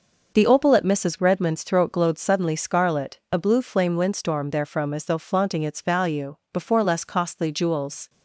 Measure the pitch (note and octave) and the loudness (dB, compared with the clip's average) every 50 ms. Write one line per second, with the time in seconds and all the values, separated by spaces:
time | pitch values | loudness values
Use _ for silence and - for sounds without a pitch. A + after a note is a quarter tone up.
0 | _ _ _ _ _ _ _ G#3+ G#3 - B3+ C#4 - D4 C4 G#3+ - F#3 G3 - | _ _ _ _ _ _ _ 2 6 6 4 4 6 4 4 4 4 2 -2 0
1 | - E3+ - - F#3 F3+ G3 F#3 F#3 E3 D#3+ - - - F#3+ F3+ F3 - - F3 | -2 -6 -4 0 2 2 2 2 0 -2 -2 -4 -4 0 2 2 2 2 0 0
2 | E3+ E3 D#3+ - - - G3 F#3+ F3+ E3 D#3 D#3 - - - F3 F3+ F3+ D#3+ D3 | 0 0 0 -2 0 0 0 0 0 -2 -2 -4 -4 -2 0 0 2 2 0 -2
3 | C3+ - - _ _ _ - E3+ - G3+ A3+ B3+ B3 - - G3 F3+ F3 F3 E3+ | -4 -6 -12 _ _ _ -6 -2 0 2 2 2 0 0 0 0 0 2 0 0
4 | F3+ F#3+ G3+ - - E3+ D#3 D3 C#3+ C#3+ D3 D3+ D3 - - D#3+ D3 D3 D3 D3+ | 0 -2 -2 -4 -4 -4 -2 -2 -4 -2 -2 -4 -4 -2 -4 -4 -4 -2 -4 -6
5 | - - E3 D#3+ - - - F#3+ G3 F#3+ - D#3+ D#3 D3+ - - _ F3 F3 F3+ | -4 -4 -4 -4 -2 -2 0 0 0 0 -2 -2 -4 -4 -6 -4 _ -2 0 0
6 | F#3 E3+ D3+ D3 C#3 C#3 D3 _ _ _ - F3+ - - A3+ A3+ G#3+ F#3 E3+ D#3+ | 0 0 -2 -4 -6 -8 -12 _ _ _ -8 -8 -2 0 0 2 2 2 0 -2
7 | - - - F#3 F3 - - _ E3+ D#3+ D3 - E3+ E3+ E3 D3 C#3 C#3+ - - | -4 -4 -4 -4 -4 -4 -4 _ -4 -4 -2 -2 -2 0 0 -2 -4 -6 -8 -14
8 | - _ _ _ | -18 _ _ _